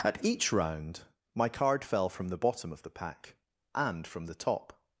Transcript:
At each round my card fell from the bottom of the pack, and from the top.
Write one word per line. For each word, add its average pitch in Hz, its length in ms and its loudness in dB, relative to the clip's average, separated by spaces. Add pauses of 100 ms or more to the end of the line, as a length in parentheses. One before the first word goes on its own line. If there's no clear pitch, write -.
At - 220 2
each - 260 2
round 80 540 0 (300)
my 117 120 4
card 135 380 2
fell 95 240 2
from 90 200 -6
the 90 80 -2
bottom 104 360 0
of 73 80 -12
the - 80 -12
pack, - 480 -12 (380)
and 92 320 -2
from - 180 -8
the 82 100 -10
top. - 480 -4 (160)